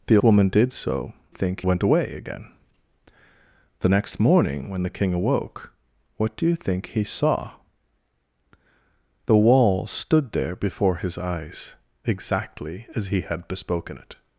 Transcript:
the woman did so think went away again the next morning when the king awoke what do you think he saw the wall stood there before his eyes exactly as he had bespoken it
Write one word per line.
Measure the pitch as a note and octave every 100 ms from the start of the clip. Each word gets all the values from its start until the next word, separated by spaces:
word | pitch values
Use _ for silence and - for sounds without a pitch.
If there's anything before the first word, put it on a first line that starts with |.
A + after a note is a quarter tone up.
| -
the | G#2+
woman | A2 G#2 G2
did | G2+ B2+
so | - - C2 B1 - _
think | - F#2 F#2
went | F#2 F2+
away | G#2 E3 C#3+
again | - - - - _ _ _ _ _ _ _ _ _ _ _ _ _
the | F#2
next | G2 - -
morning | A2 F3+ F2+ C#2+ E2
when | F#2+
the | F2+
king | - G2
awoke | F2 G#2+ C#3 - - - _ _ _ _ _
what | A2 -
do | E3
you |
think | E3+ - F#2 -
he | A2+
saw | G#2 - D#3 B2+ - - _ _ _ _ _ _ _ _ _ _ _ _ _ _ _ _ -
the | G#2+
wall | A2 C3 A2+ F#2+ G2+
stood | - - D#3 C3
there | D#2 C#2
before | F2 G2+ - G2 E2+
his | F#2 -
eyes | F2+ E2+ D2+ - - - _ _
exactly | - F#2+ - F#2+ - - D#2 F2+ A2+
as | - G2
he | F#2+
had | - E2 -
bespoken | F2+ - F2 - C2
it | - - _